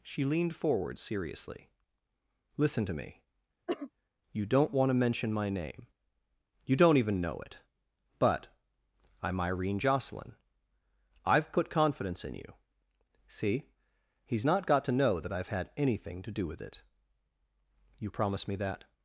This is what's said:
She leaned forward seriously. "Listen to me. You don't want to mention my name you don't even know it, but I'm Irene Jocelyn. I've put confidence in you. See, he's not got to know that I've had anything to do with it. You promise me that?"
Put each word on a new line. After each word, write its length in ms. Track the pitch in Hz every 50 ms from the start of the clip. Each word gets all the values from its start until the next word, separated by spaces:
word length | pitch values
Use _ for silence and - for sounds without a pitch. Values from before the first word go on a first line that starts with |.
| _
She 200 | - - - 139
leaned 320 | 139 151 165 175 170 160
forward 440 | - - 160 131 98 85 65 65 -
seriously. 720 | - - 110 98 87 71 50 - - - - - - _ _ _ _ _ _ _ _ _ _ _ _ _ _ _ _ _ _
"Listen 300 | - 147 147 - 127 107
to 80 | 92 85
me. 300 | 71 57 - - _ _ _ _ _ _ _ _ _ _ - - - 285 - _ _ _ _ _ _ _ _
You 140 | - 107 104
don't 260 | 104 131 135 151 -
want 180 | - 135 131 135
to 40 | 127
mention 380 | 123 123 120 117 - - 110
my 160 | 107 107 104 101
name 380 | 98 92 82 67 - - - _ _ _ _ _ _ _ _ _ _ _ _ _ _ _ _
you 100 | - 131
don't 200 | 135 175 170 156
even 240 | 135 110 107 104 92
know 180 | 87 82 67 50
it, 200 | - - - - _ _ _ _ _ _ _ _ _ _ _ _
but 380 | 131 113 82 - - - _ _ _ _ _ _ _ _ _ _ _ - _ _
I'm 180 | - 90 92 92
Irene 400 | 87 90 92 90 92 95 101 101
Jocelyn. 560 | - 135 135 135 - - - - - - - _ _ _ _ _ _ _ _ _ _ _ _ _ _ _ _ _
I've 300 | _ 87 110 151 156 -
put 160 | - 147 - -
confidence 560 | - 165 156 151 139 - 98 92 87 - -
in 80 | 73
you. 220 | 60 50 - - - _ _ _ _ _ _ _ _ _ _ _ _ _ _
See, 400 | - - - - 104 104 143 - _ _ _ _ _ _ _ _ _ _ _ _
he's 220 | _ 123 110 107
not 200 | 143 175 196 180
got 220 | - 147 135 -
to 60 | -
know 280 | 123 131 143 120 98 82
that 120 | 80 90 98
I've 140 | 90 92
had 240 | - 110 92 87 - _
anything 460 | - 143 135 110 - - 95 87 90
to 100 | 92 117
do 140 | 101 113 92
with 160 | 76 80 -
it. 220 | 50 50 - - _ _ _ _ _ _ _ _ _ _ _ _ _ _ _ _ _ _ _ _ _ _ _
You 140 | _ 110 101
promise 360 | - - 107 101 98 95 -
me 80 | - 98
that?" 280 | 92 98 98 - - - _ _ _